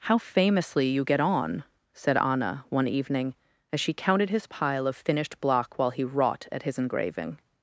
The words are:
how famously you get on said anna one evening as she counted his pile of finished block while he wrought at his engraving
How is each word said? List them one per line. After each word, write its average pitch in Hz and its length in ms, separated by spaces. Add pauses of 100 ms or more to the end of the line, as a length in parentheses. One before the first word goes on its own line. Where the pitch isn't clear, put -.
how 233 120
famously 185 680
you 135 160
get 143 160
on 143 440 (300)
said 135 240
anna 131 520
one 131 180
evening 131 480 (360)
as 151 80
she - 140
counted 190 360
his 214 180
pile 139 400
of 131 80
finished - 480
block 131 360
while 127 140
he 131 140
wrought 131 480
at 135 100
his 139 160
engraving 87 600 (240)